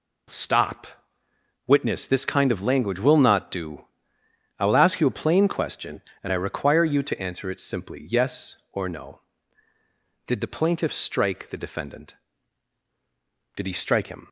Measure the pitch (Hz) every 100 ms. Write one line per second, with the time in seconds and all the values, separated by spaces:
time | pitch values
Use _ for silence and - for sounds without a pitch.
0 | _ _ _ - - 120 107 - - -
1 | _ _ _ _ _ _ - 143 120 87
2 | - 135 - 143 139 98 104 135 104 90
3 | 120 156 127 101 - 87 80 76 - _
4 | _ _ _ _ _ _ 98 123 175 -
5 | 147 - 156 180 202 - 76 - 82 78
6 | _ - 92 92 95 - 143 160 160 143
7 | 139 - 95 87 95 92 - 92 - 73
8 | 80 117 131 - - - _ 98 92 82
9 | 69 - _ _ _ _ _ _ _ _
10 | _ _ - 117 110 - 165 170 156 -
11 | - - 101 92 - 90 - - 71 71
12 | 76 _ _ _ _ _ _ _ _ _
13 | _ _ _ _ _ - 95 - - 117
14 | - 85 -